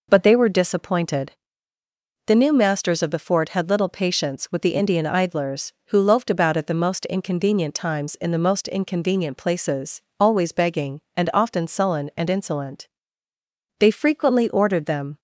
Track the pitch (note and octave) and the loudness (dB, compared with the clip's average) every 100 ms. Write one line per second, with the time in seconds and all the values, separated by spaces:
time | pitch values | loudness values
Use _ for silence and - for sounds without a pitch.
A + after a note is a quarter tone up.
0 | _ G3 G#3 A#3+ A#3 F#3 F3+ F3 - F3 | _ 4 6 4 4 2 0 -4 -4 -4
1 | E3+ C#3+ C#3 _ _ _ _ _ _ _ | -2 -4 -6 _ _ _ _ _ _ _
2 | _ _ - A3 C#4 C#4+ G3+ G3 - E3 | _ _ 2 4 4 4 4 0 -2 -2
3 | D#3+ D#3 - F3 D#3+ F#3+ E3+ G3+ F#3+ - | -2 -4 0 0 0 -2 0 0 0 -2
4 | F#3 - D3 C3+ - E3+ F3+ F#3 G3+ E3+ | -2 -2 -4 -6 -6 -2 0 0 0 0
5 | D#3 F3+ F#3 D#3+ C#3 C#3 - _ _ G3+ | 0 0 0 -2 -4 -6 -10 _ _ 2
6 | G3 A#3 - F3 E3 D#3+ D3+ E3 F3 F#3 | 4 2 2 0 2 0 -2 -2 -2 -4
7 | - F#3 - F3+ G3 G#3 D3+ - E3+ D3+ | -6 -6 -4 -2 0 0 -2 -4 -4 -4
8 | D3 - E3+ E3 F3 G3 - G3 F#3+ F3 | -6 -6 -2 0 0 -2 -4 -6 -4 -4
9 | E3+ F#3+ D#3+ C3 - F3+ - C#3 C#3 - | -2 -2 -2 -4 -4 -2 -2 -4 -6 -12
10 | _ _ G#3 G#3+ E3+ - F3 D#3+ C#3 C#3 | _ _ 2 2 0 0 0 -2 -6 -8
11 | _ - E3+ - A3+ F3+ E3 - F#3+ D#3 | _ -4 0 0 0 -2 -4 -2 0 0
12 | C#3+ - E3+ G3 - D3 C#3 C#3 - _ | -4 -4 -2 -2 -2 -6 -6 -12 -20 _
13 | _ _ _ _ _ _ _ _ G#3 - | _ _ _ _ _ _ _ _ 2 4
14 | D4 D4+ C#4+ B3 A#3 - G#3 F3+ D3+ D3 | -2 2 2 2 2 2 2 0 -2 -4
15 | C#3 D3 | -4 -10